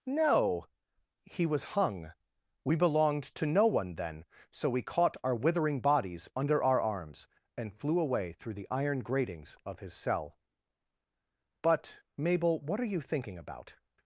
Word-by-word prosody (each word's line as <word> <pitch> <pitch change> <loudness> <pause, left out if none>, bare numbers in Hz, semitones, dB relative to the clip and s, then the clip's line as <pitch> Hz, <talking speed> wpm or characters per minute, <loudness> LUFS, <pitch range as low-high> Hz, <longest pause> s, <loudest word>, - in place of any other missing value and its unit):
"'No; 300 +4 +3 0.6
he 175 - -1
was 150 -4 0
hung. 95 - 0 0.5
We 150 +4 +3
belonged 155 -3 +3
to - - -1
no 195 +9 +5
one 95 - 0
then, 80 -1 -7 0.2
so - - -2
we 125 +1 0
caught 175 +7 +2
our 130 -1 +1
withering 155 +2 +1
bodies 120 - +1
under 145 +3 +2
our 130 0 +4
arms, 90 -9 -5 0.3
and 110 -3 -6
flew 145 - 0
away 125 - -1
through 110 +4 -9
the 100 -2 -10
iron 135 +1 0
gratings 120 - -3
of - - -9
his - - -12
cell. - - -3 1.2
But, 165 0 +1 0.2
Mabel, 170 +1 +2
what 185 +11 -3
are - - 0
you 200 -6 -2
thinking 130 - -5
about. 85 - -14
145 Hz, 155 wpm, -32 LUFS, 105-165 Hz, 1.2 s, no